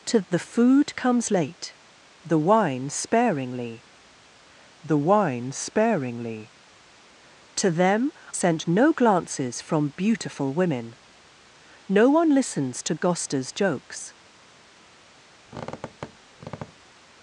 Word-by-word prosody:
To 230 -2 +2
the 175 -2 0
food 260 - +3
comes 245 -3 0
late, 175 -9 -3 0.5
the 160 0 +1
wine 155 - +2
sparingly 130 - -2 1.0
the 155 0 +1
wine 145 - +1
sparingly; 125 - -3 1.0
to 195 - +2
them 200 - +2 0.2
sent 165 -5 -1
no 240 - +4
glances 170 - 0
from 150 -4 -2
beautiful 180 -7 -3
women, 125 -10 -2 0.9
no 210 +5 +5
one 325 +3 +4
listens 150 - 0
to 175 - -2
Gosta's 150 -6 -3
jokes. 190 - -4
170 Hz, 85 wpm, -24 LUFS, 135-220 Hz, 1.0 s, no